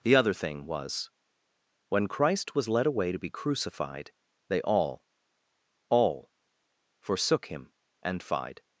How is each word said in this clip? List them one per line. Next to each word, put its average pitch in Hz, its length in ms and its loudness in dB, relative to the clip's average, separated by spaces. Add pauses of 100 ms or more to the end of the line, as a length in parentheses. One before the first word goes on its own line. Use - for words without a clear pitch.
The 120 120 6
other 113 180 6
thing 76 320 -4
was, 73 440 -6 (800)
when 101 180 2
Christ 156 480 0
was 117 140 0
led 120 180 2
away 101 240 0
to 92 80 -4
be 87 100 -8
crucified 73 840 -6 (360)
they 92 140 0
all 80 420 0 (840)
all 92 400 2 (720)
forsook - 480 0
Him 67 240 -12 (300)
and 92 220 -4
fied. 67 380 -6 (200)